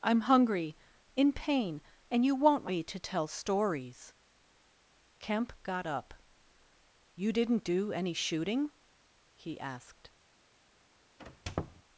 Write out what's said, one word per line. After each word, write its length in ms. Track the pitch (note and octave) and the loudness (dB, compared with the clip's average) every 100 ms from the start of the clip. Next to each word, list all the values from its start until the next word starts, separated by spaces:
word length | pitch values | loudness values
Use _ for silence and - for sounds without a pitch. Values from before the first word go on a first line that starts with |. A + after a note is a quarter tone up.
I'm 180 | - A#3 | 2 2
hungry, 540 | A3 C4 A#3+ F#3+ D#3+ - - _ _ | 6 6 6 2 -4 -10 -20 _ _
in 160 | - C#4+ | 4 4
pain. 500 | - - C#4 A3 D3+ - - _ | 4 0 0 0 -6 -12 -20 _
And 140 | A#3+ | 2
you 100 | B3+ | 2
want 300 | C4+ D4 F#3 | 4 4 4
me 160 | - F3+ | 0 -4
to 180 | - F#3 | -4 -10
tell 280 | - F#3 D#3 | -4 -2 -2
stories!" 840 | - - G3 G#3+ D3+ B2+ A#2+ - _ _ _ _ _ _ _ _ _ _ _ | -6 0 2 2 -2 -6 -16 -20 _ _ _ _ _ _ _ _ _ _ _
Kemp 320 | - G#3+ A#3 - | -4 -2 -4 -6
got 220 | - F3+ | -8 -6
up. 280 | E3+ C3+ - - _ _ _ _ _ _ _ _ _ | -4 -6 -8 -20 _ _ _ _ _ _ _ _ _
"You 160 | - G#3 | -4 -2
didn't 340 | A3 A#3 A#3 | 0 2 0
do 260 | - F3+ G#3 | 2 0 0
any 220 | - F#3+ | -2 -4
shooting?" 580 | D#3+ - D#3+ E3 B3 D4 _ _ _ _ _ _ | -4 -2 -2 0 -2 -2 _ _ _ _ _ _
he 240 | _ E3 C#3+ | _ -12 -10
asked. 500 | C3+ B2+ - - - _ _ _ _ _ _ _ _ _ _ _ - - - - - - _ | -10 -10 -16 -20 -20 _ _ _ _ _ _ _ _ _ _ _ -20 -14 -8 -6 -8 -16 _